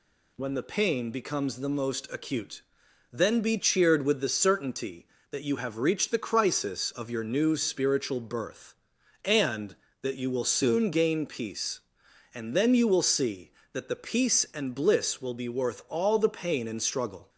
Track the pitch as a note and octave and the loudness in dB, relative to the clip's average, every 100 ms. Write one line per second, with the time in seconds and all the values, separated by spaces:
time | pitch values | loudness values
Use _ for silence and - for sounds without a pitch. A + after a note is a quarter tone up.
0 | _ _ _ - C3+ C3+ - - G#3 C3 | _ _ _ -8 -4 -4 -4 0 2 2
1 | A#2 B2+ - D3 C#3 A#2+ C#3+ C#3+ C3+ B2+ | -2 -6 -6 -2 -2 -2 -4 -2 -2 -4
2 | - - - C3 G2 - _ _ _ _ | -8 -12 -4 -4 -4 -16 _ _ _ _
3 | _ A#2+ F#3+ A#3 A3 A3 - F#3+ E3+ D#3 | _ 0 2 2 0 0 0 4 6 4
4 | C3+ C3+ C3 - - D4 C#3 - G#2+ F2 | 2 0 0 2 2 2 -2 -6 -8 -10
5 | - _ _ C#3+ C#3+ C3+ B2 G#2+ C#3 G3 | -20 _ _ -8 -4 -2 -4 0 0 2
6 | - A3+ - A3+ G#3 - G#2 F2+ - - | 0 -2 2 4 4 2 -4 -4 -8 -6
7 | A#2 A#2 A2 C3 D#3 D3+ - - C3+ C#3 | -4 -4 -2 0 2 0 -2 0 0 0
8 | - B2+ A2+ A#2+ F#2+ - - _ _ _ | 0 -6 -4 -6 -6 -12 -20 _ _ _
9 | _ _ - A3 D#3 A2 G2+ - _ _ | _ _ 0 2 2 -2 -6 -12 _ _
10 | C3+ C3+ B2+ B2+ A2+ - B2+ E3 A3 D#3+ | -4 -2 -2 0 0 2 4 4 2 2
11 | E3 D#3+ D3 - A2 F2 - - _ _ | 2 0 -4 -6 -6 -6 -8 -8 _ _
12 | _ - _ B2 A2+ D3 A#3 B3 A#3 F#3 | _ -20 _ -10 -2 2 4 6 6 4
13 | - - B2 F#2+ E2+ _ _ C3 - B2 | 4 2 0 -2 -12 _ _ -12 -6 -8
14 | - A#3 B3+ - - D#3 C3+ B2+ E3+ D#3 | -2 0 2 2 0 -4 -6 0 2 2
15 | - - B2+ A#2+ A#2+ A#2+ B2 G2+ - E3 | 0 -6 -6 -4 -4 -2 -2 -4 -8 -2
16 | - A3 G3+ - F3 C#3+ A2+ A2 - C3+ | 2 4 2 0 -2 -2 -2 -4 -2 -2
17 | A#2+ F#2 - | -4 -6 -18